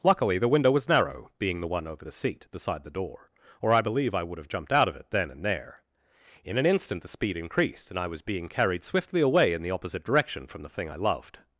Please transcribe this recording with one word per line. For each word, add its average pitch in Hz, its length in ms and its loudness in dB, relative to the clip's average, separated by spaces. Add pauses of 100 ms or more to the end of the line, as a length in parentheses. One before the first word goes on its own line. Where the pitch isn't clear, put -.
Luckily 117 340 4
the 110 100 2
window 131 240 6
was 139 180 2
narrow, 78 480 2
being 90 240 0
the 85 60 -2
one 82 200 -2
over 80 180 -10
the 78 80 -10
seat, - 400 -4
beside 85 320 -4
the - 60 -14
door, 92 420 -8 (300)
or 110 120 4
I 113 80 6
believe 117 340 -2
I 87 80 0
would 85 140 -8
have 78 100 -14
jumped - 240 -6
out 139 160 4
of 78 80 -6
it - 140 -18
then 92 200 0
and 67 140 -12
there. 82 380 -4 (640)
In 92 120 -4
an 135 80 0
instant 170 360 0
the - 80 -10
speed 98 260 -4
increased, - 540 -4
and 92 100 -6
I 90 80 -4
was 82 140 -8
being 90 260 -6
carried 92 380 0
swiftly 185 340 -2
away 139 320 4
in 85 100 -2
the 87 100 -2
opposite 90 340 -6
direction 120 420 0
from - 160 -14
the 73 80 -14
thing 82 200 -6
I 73 80 -10
loved. 90 440 -4 (200)